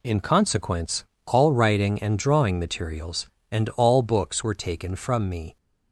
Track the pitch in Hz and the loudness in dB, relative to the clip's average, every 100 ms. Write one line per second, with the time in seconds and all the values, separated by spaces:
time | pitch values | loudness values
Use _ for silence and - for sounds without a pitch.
0 | 127 104 - 175 208 107 - 87 82 - | 0 -2 2 2 2 -2 -2 -4 -4 -8
1 | - _ - 120 151 127 110 101 101 104 | -10 _ 0 4 4 4 2 2 0 -2
2 | 104 107 139 151 113 90 85 - 82 80 | -2 0 2 2 2 0 -4 -6 -6 -8
3 | 82 85 - _ _ 107 110 - 120 131 | -6 -8 -10 _ _ -2 -2 2 4 4
4 | 113 110 - - 113 104 95 82 92 92 | 2 0 0 -4 -4 -4 -6 -6 -6 -6
5 | - 120 98 87 78 _ _ _ _ | -2 -2 -2 -4 -10 _ _ _ _